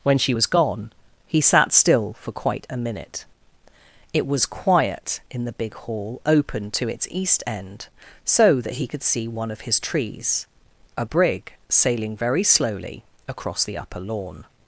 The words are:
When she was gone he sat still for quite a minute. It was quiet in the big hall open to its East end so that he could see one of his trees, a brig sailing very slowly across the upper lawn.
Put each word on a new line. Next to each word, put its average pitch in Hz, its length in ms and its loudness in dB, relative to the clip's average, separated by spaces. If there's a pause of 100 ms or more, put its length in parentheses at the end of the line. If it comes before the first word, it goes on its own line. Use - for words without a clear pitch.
When 139 140 4
she 131 160 2
was 117 160 2
gone 113 440 2 (360)
he 156 140 4
sat - 320 4
still 110 440 4
for - 140 -10
quite - 380 -4
a 127 80 -6
minute. 117 480 -6 (880)
It 156 120 2
was 135 220 0
quiet - 720 0 (100)
in 120 140 -6
the 120 100 -4
big 110 220 -4
hall 110 500 -6
open 143 460 2
to 120 180 -2
its - 220 -6
East 185 340 0
end 98 420 -10 (380)
so 170 360 6
that 117 140 -6
he 127 120 -2
could 135 160 -8
see 113 240 -2
one 113 240 -4
of 107 100 -8
his - 180 -2
trees, - 680 -2 (500)
a 123 80 -2
brig 143 500 0 (160)
sailing 110 460 0
very 123 280 0
slowly 107 640 0 (220)
across - 380 -4
the 95 160 -4
upper - 220 -8
lawn. 92 440 -6 (240)